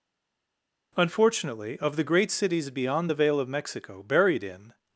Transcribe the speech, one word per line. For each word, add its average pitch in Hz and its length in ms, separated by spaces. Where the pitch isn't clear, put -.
Unfortunately, 165 840
of 147 160
the 156 80
great 175 260
cities 170 400
beyond 135 400
the 160 60
Vale 147 260
of 127 80
Mexico, 120 580
buried 143 380
in. 98 300